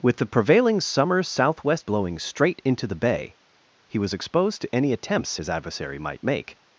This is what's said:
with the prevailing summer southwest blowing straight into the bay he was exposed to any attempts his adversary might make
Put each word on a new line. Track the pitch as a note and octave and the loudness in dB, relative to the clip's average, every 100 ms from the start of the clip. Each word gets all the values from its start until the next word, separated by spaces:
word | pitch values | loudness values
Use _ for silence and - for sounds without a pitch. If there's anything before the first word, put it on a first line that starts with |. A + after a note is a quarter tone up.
with | B2+ - | 4 2
the | |
prevailing | A#2 B2+ G#2 F#3+ B3 G#3 | 2 2 6 6 6 2
summer | - - D#3 F#3 | 0 0 2 2
southwest | F3+ - C3+ D#3+ - D#3+ | 0 2 2 2 0 -2
blowing | - G#2 F2+ E2 | 0 -2 0 -4
straight | - - D#3 - | -8 0 0 2
into | C3+ B2+ G#2+ | 0 0 -2
the | |
bay | E2 A#2 E2+ B1 _ _ _ _ _ _ | 0 0 0 -6 _ _ _ _ _ _
he | A2+ | -2
was | G2 | 0
exposed | F#2+ - E3 G3 - | -2 -2 0 0 -2
to | - | -2
any | B2 C#3 | 0 0
attempts | A#2 - G#3 - - | -2 -2 -2 -2 -6
his | D2+ | -4
adversary | D#2+ E3 - C#2+ C#2+ | -6 -6 -10 -10 -8
might | D2+ C#2+ | -10 -6
make | - C#3+ - - _ | -4 -4 -6 -20 _